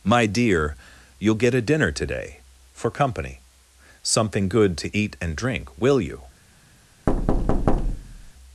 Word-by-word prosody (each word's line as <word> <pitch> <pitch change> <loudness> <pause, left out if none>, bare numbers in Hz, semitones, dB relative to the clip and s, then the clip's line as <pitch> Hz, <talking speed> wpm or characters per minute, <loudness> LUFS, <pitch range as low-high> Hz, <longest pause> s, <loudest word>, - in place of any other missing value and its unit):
My 120 -1 +5
dear, 95 -9 +2 0.4
you'll 110 +3 +3
get 120 +2 +3
a 130 - +3
dinner 150 +5 +3
today, - - -6 0.3
for 65 - -3
company; 65 0 -2 0.6
something 105 -3 +2
good 100 -3 +4
to 90 - -4
eat 105 0 0
and 85 -3 -4
drink, 70 - -4
will 130 +2 +5
you? 95 - -8
105 Hz, 120 wpm, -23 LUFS, 85-120 Hz, 0.6 s, My